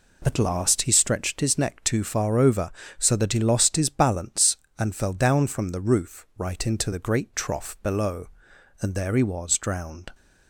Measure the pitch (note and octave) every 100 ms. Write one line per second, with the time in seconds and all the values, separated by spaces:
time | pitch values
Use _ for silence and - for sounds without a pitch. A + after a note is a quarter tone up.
0 | _ _ - - F#2+ F2+ F2+ - - -
1 | - A2+ - - C#3+ - C3+ - - A2+
2 | G2 A2+ G#2+ A2+ C3+ G#2 E2+ - - -
3 | - A2 G#2 A#2+ A2+ A#2 - - C#3+ -
4 | C#3+ F#2 F#2 - - - _ - A2 -
5 | G2 F#2+ B2 C#3+ C#3+ - F#2+ F2+ G2+ A#2+
6 | E2 - - - F2+ F2+ A2+ A2 - F#2
7 | - A#2 - - - C#2 - - G#2 G2
8 | G#2 F2 F2+ - _ - - _ G2+ F#2+
9 | F#2 A#2+ A2+ F2 E2+ - - F#2 E2 D#2+
10 | F2+ - _ _